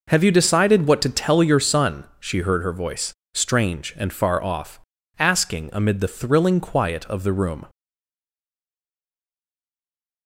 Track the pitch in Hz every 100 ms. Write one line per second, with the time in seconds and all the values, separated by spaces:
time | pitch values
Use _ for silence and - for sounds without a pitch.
0 | - 156 202 180 - 165 202 214 147 147
1 | 131 - - 165 165 143 - 147 127 71
2 | - _ - 95 90 90 90 87 85 71
3 | - - _ - - 123 104 80 - -
4 | 98 - 95 87 95 82 73 - _ _
5 | _ - 160 175 - 82 78 104 104 101
6 | 98 - 123 151 180 185 - 139 95 82
7 | - 101 98 95 92 76 - _ _ _
8 | _ _ _ _ _ _ _ _ _ _
9 | _ _ _ _ _ _ _ _ _ _
10 | _ _